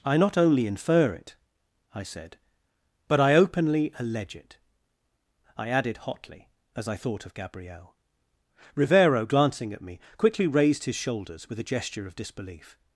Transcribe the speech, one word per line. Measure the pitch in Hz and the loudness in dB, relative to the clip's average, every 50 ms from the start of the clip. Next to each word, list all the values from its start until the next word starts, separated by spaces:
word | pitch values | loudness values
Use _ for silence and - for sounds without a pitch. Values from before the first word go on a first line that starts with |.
| _ | _
"I | 139 139 | 2 2
not | 160 190 202 - | 2 2 2 4
only | 180 170 165 151 131 117 | 4 4 4 4 4 2
infer | 104 101 - - - 160 170 156 113 85 | -2 -4 -4 0 2 4 4 4 2 0
it," | - - - - _ _ _ _ _ _ _ _ _ _ _ _ | -6 -14 -20 -20 _ _ _ _ _ _ _ _ _ _ _ _
I | 107 95 | -12 -12
said, | - - 82 80 82 - _ _ _ _ _ _ _ _ _ _ _ _ _ _ | -12 -12 -14 -16 -16 -20 _ _ _ _ _ _ _ _ _ _ _ _ _ _
"but | _ 151 139 | _ 2 2
I | 139 139 147 | 4 6 6
openly | 165 196 185 - 175 165 151 151 156 151 147 - - | 6 6 4 2 -2 0 0 0 0 -2 -2 -4 -8
allege | 123 117 113 113 98 - - | -8 -6 -6 -6 -8 -10 -14
it!" | 85 - _ - _ _ _ _ _ _ _ _ _ _ _ _ _ _ _ _ _ _ _ _ | -20 -20 _ -20 _ _ _ _ _ _ _ _ _ _ _ _ _ _ _ _ _ _ _ _
I | - 110 113 | -10 -6 -2
added | 127 135 120 120 110 | -2 0 0 -2 -8
hotly, | - - 131 - - - - - - _ _ _ _ _ _ _ | -8 -10 -10 -10 -10 -14 -20 -20 -20 _ _ _ _ _ _ _
as | - 107 | -10 -8
I | 113 107 | -8 -8
thought | 95 - 131 107 95 - | -6 -6 -6 -8 -6 -10
of | 92 _ | -14 _
Gabrielle. | - 95 90 - 92 90 90 87 82 87 - _ _ _ _ _ _ _ _ _ _ _ _ _ _ - - _ | -12 -14 -12 -12 -16 -16 -16 -16 -18 -20 -20 _ _ _ _ _ _ _ _ _ _ _ _ _ _ -20 -10 _
Rivero | 147 143 117 170 196 185 160 135 113 110 | -2 2 4 6 6 6 6 4 2 0
glancing | 113 135 139 147 139 - - 120 107 104 | 2 4 4 4 4 0 -4 -10 -10 -10
at | - | -10
me | - 90 90 - - - - | -12 -16 -16 -16 -18 -20 -4
quickly | - - 220 220 - 196 | 2 2 2 2 2 -2
raised | 160 131 147 143 147 143 - - | 2 4 4 4 4 2 0 -4
his | 131 117 | -6 -6
shoulders | - - 135 120 107 95 85 82 80 - _ | -6 -6 -6 -6 -6 -8 -12 -14 -18 -14 _
with | 117 104 | -10 -10
a | 113 | -6
gesture | - 131 120 - - - 110 101 | -6 -6 -6 -6 -8 -10 -10 -12
of | 95 - | -12 -12
disbelief. | - 107 - _ - 98 92 87 78 - - - _ _ _ _ | -12 -14 -12 _ -14 -14 -14 -14 -18 -20 -20 -20 _ _ _ _